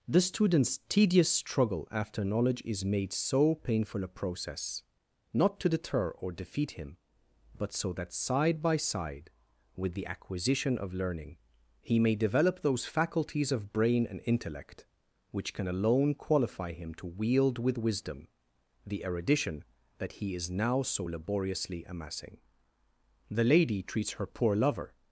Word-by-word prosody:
The 180 - +6
student's 180 - +3
tedious 185 -5 +6
struggle 130 - +1
after 105 -1 -3
knowledge 120 +5 +1
is 105 -4 -3
made 100 -1 -1
so 150 - +3
painful 110 -8 -2
a 95 - -5
process, 90 0 -5 0.5
not 200 0 +3
to 180 - +2
deter 160 -6 -1
or 90 - -7
defeat 95 - -4
him, 75 -5 -12 0.6
but - - -5
so 90 - -1
that, 90 0 -8
side 155 +5 +1
by 160 -1 +3
side 75 - -3 0.5
with 95 -1 -3
the 95 -1 -6
acquisition 125 +7 -1
of 95 -2 -7
learning, 90 -4 -5 0.4
he 115 -1 +2
may 110 -1 +4
develop 155 - +3
those 130 -5 +1
faculties 155 -3 0
of 105 -5 -2
brain 115 +2 +3
and 95 -3 -10
intellect 85 - -3 0.5
which - - -4
can 95 - -4
alone 115 +11 +3
qualify 120 - 0
him 85 -1 -10
to 90 - -12
wield 120 +8 +2
with 125 +1 0
wisdom 110 -3 -3 0.6
the 100 0 -6
erudition 90 - 0 0.3
that - - -6
he 100 -3 -5
is 90 0 -4
now 120 +8 +1
so 100 -7 -1
laboriously 90 +1 -4
amassing. 85 -4 -9 0.9
The 115 +2 +2
lady 120 - +5
treats 105 +3 -3
her - - -5
poor 115 -4 +1
lover 130 +8 0
110 Hz, 150 wpm, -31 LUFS, 95-140 Hz, 0.9 s, The